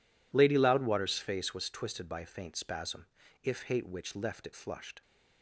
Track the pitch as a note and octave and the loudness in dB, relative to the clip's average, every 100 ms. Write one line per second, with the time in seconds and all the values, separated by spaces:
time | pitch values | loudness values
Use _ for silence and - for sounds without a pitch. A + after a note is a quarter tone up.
0 | _ _ _ C3 C#3+ C#3+ C3 C3+ B2+ G2+ | _ _ _ 6 8 8 6 6 4 2
1 | F#2+ - - G2 - F#2 - - A2 - | 0 -4 -4 -4 -4 -8 -10 -8 -8 -8
2 | F2 E2+ E2+ - F2 - - E2+ D#2+ - | -8 -8 -8 -10 -10 -10 -8 -6 -6 -10
3 | - _ - _ C3 B2 - B2 F#2 F2+ | -14 _ -20 _ -6 -4 -2 -2 -2 -8
4 | - G2+ G#2+ - - - - F2 - - | -8 -6 -6 -6 -14 -10 -10 -10 -12 -18
5 | _ _ _ _ | _ _ _ _